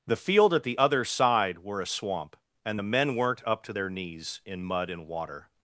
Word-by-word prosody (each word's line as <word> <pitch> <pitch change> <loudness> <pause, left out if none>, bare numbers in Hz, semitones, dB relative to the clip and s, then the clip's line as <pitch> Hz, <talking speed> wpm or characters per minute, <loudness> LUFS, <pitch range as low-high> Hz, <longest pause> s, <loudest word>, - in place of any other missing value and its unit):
The 115 - +2
field 205 - +5
at 155 - +3
the 125 0 -4
other 135 -1 +4
side 100 -9 +3
were 100 +2 -6
a - - -6
swamp, 90 -8 -4 0.3
and 105 -1 -4
the 100 - -4
men 130 +6 +2
weren't 125 0 0
up 110 -1 0
to 110 - -9
their 95 -2 -3
knees 85 -4 -8
in 95 -2 -10
mud 90 0 -3
and 85 -3 -10
water. 80 0 -9
100 Hz, 225 wpm, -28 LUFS, 90-125 Hz, 0.3 s, field